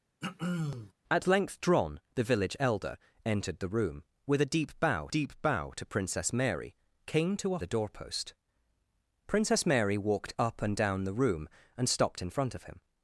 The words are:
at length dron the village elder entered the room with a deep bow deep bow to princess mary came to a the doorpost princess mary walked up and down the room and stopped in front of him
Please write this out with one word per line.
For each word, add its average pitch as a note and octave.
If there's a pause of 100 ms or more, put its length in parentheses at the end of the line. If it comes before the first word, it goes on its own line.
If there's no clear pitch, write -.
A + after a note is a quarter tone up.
(1080)
at E3+
length F#3+
dron F#2+ (180)
the B2
village G#2
elder G2+ (260)
entered G2+
the F#2+
room F2 (240)
with C#3
a C#3+
deep D#3+
bow F2
deep D3+
bow E2+
to -
princess -
mary F#2+ (320)
came E3+
to F#3+
a F3
the F2+
doorpost - (920)
princess G#3+
mary G#2+
walked G2+
up A#2
and G#2
down G2
the F#2+
room F#2+ (280)
and B2
stopped -
in F2+
front C3
of -
him C#2+ (240)